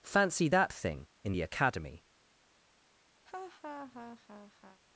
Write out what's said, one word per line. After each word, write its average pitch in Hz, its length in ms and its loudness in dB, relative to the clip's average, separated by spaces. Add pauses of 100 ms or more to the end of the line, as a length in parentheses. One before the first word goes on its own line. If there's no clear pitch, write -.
Fancy 180 460 4
that 180 240 4
thing 73 360 -4 (160)
in 98 100 0
the 92 120 0
Academy!' 80 640 -2 (3000)